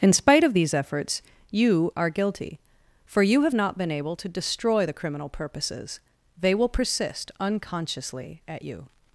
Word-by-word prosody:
In 195 Hz, -1 st, +7 dB
spite 285 Hz, -, +8 dB
of 320 Hz, -, +4 dB
these 165 Hz, -5 st, +2 dB
efforts, 145 Hz, 0 st, -2 dB, 0.3 s
you 205 Hz, -7 st, +3 dB
are 170 Hz, -1 st, 0 dB
guilty, 200 Hz, +3 st, -4 dB, 0.5 s
for 205 Hz, -, +1 dB
you 235 Hz, +9 st, +5 dB
have 315 Hz, -5 st, +2 dB
not 200 Hz, -5 st, 0 dB
been 180 Hz, -4 st, -3 dB
able 150 Hz, +3 st, -4 dB
to 195 Hz, +4 st, -9 dB
destroy 195 Hz, +4 st, 0 dB
the 150 Hz, -, -6 dB
criminal 145 Hz, -3 st, -7 dB
purposes, 145 Hz, 0 st, -7 dB, 0.4 s
they 185 Hz, +1 st, +3 dB
will 240 Hz, +4 st, +2 dB
persist 235 Hz, -4 st, -2 dB
unconsciously 165 Hz, -9 st, -6 dB
at -, -, -11 dB
you." -, -, -13 dB
185 Hz, 165 wpm, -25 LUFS, 155-210 Hz, 0.5 s, spite